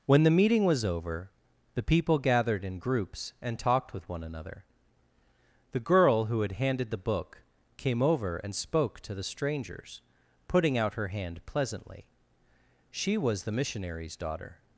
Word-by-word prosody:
When 140 +2 +8
the 160 - +8
meeting 205 +5 +6
was 155 -10 +3
over, 85 -1 -4 0.5
the - - -2
people 160 0 +4
gathered 120 -7 +2
in 95 -1 -7
groups 115 -1 -3
and 120 -2 -5
talked 125 +1 +1
with 95 -2 -10
one 85 -2 -7
another. 80 -1 -11 1.1
The 130 - -2
girl 165 -8 +6
who 110 0 -1
had 100 -2 -2
handed 130 +1 -1
the - - -4
book 95 - -4 0.3
came 125 -2 -1
over 125 - +2
and 100 +2 -8
spoke 155 +6 -1
to 105 - -9
the 95 -1 -7
strangers, 140 -4 -5 0.5
putting 160 -8 +3
out 105 -2 0
her 105 -3 -3
hand 90 -4 -7
pleasantly. 130 -8 -5 0.8
She 200 +3 -1
was 110 - 0
the 110 - -5
missionary's 90 - -4
daughter. 80 0 -8
115 Hz, 160 wpm, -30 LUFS, 95-140 Hz, 1.1 s, When